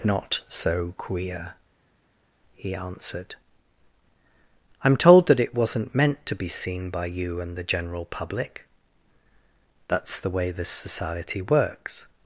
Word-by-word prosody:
"Not 100 -3 0
so 85 +1 -1
queer," 90 -1 -7 1.0
he 95 -1 -7
answered. 90 -1 -5 1.5
"I'm 135 0 +5
told 175 +4 +10
that 140 -4 +6
it 120 - -1
wasn't 120 +1 -1
meant 145 +2 +2
to - - -3
be 90 - -6
seen 90 +1 -4
by 85 -1 -5
you 90 0 -6
and 85 0 -9
the 90 - -7
general 85 -1 -3
public. - - -8 1.2
That's - - -1
the 95 - -4
way 90 -1 -2
this 85 -1 -3
society 85 +4 -1
works. 150 +8 -1
90 Hz, 125 wpm, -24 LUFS, 85-115 Hz, 1.5 s, told